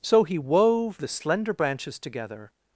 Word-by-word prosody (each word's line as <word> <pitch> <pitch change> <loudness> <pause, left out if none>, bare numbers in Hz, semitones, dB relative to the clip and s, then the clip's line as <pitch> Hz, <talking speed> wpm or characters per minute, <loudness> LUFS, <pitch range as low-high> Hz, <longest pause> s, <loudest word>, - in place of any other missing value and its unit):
So 225 -1 +6
he 180 -4 -4
wove 215 +9 +3
the - - -7
slender 210 +8 -2
branches 140 -7 -3
together. 105 -4 -11
170 Hz, 155 wpm, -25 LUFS, 135-220 Hz, -, So